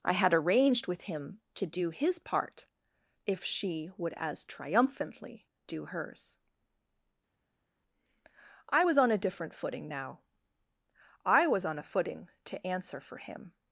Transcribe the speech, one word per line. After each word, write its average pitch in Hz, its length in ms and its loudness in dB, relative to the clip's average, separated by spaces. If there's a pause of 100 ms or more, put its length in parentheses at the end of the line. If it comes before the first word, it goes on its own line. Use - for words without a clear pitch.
I 175 100 2
had 185 200 4
arranged 220 540 4
with 180 140 -4
him 156 380 -8 (160)
to - 100 -2
do 170 240 -2
his 311 300 0
part - 480 -4 (580)
if 190 180 -2
she 165 540 -4
would 170 200 -2
as - 260 -4
triumphantly - 1040 -2 (200)
do 156 180 -6
hers. - 540 -8 (2250)
I 330 160 4
was 339 160 6
on 247 140 6
a 208 60 2
different 175 360 -4
footing 156 340 -6
now 135 320 -8 (1080)
I 254 180 8
was 196 200 2
on 156 120 -2
a 147 40 -8
footing - 480 -2 (160)
to - 200 -8
answer 185 360 -4
for - 160 -16
him. - 340 -14 (200)